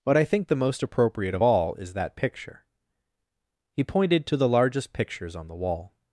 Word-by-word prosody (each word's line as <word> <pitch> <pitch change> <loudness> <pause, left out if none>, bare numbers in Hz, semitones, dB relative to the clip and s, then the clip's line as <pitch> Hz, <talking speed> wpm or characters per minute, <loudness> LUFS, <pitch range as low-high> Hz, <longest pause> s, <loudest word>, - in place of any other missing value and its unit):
But 140 +3 +4
I 155 - +5
think 205 +3 0
the 155 - +2
most 130 -1 -1
appropriate 110 -6 0
of 95 - 0
all 115 -8 +4
is 90 -2 -13
that 95 -2 -6
picture." - - -6 1.1
He 140 - -1
pointed 175 -2 +2
to 150 - 0
the 135 -2 +3
largest 125 +2 +2
pictures 85 0 -6
on 80 -1 -12
the 80 - -15
wall. 90 +1 -5
120 Hz, 195 wpm, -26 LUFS, 90-140 Hz, 1.1 s, I